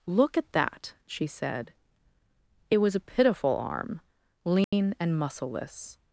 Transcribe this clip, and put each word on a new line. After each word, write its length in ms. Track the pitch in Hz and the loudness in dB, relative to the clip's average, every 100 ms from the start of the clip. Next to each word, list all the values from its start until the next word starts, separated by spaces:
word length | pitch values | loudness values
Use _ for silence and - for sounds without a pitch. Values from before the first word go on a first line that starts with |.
| - | 0
Look 320 | 185 285 330 | 2 2 0
at 160 | - | -2
that!" 420 | 160 139 - - _ | -2 -2 -4 -20 _
she 220 | _ - 151 | _ -8 -8
said. 460 | - 139 123 117 _ _ _ _ _ _ _ _ _ _ | -6 -6 -6 -10 _ _ _ _ _ _ _ _ _ _
It 60 | 214 | 2
was 180 | 208 | 4
a 60 | 190 | 0
pitiful 560 | - - 254 196 139 120 | -2 4 4 4 0 0
arm, 420 | - 60 - 165 _ _ _ _ | -4 -6 -8 -12 _ _ _ _
lean 500 | 175 185 196 202 196 - | 0 2 2 0 0 -2
and 220 | 170 160 | -2 0
muscleless. 760 | 147 - 131 117 - - - - _ | -2 -6 -6 -6 -8 -14 -20 -20 _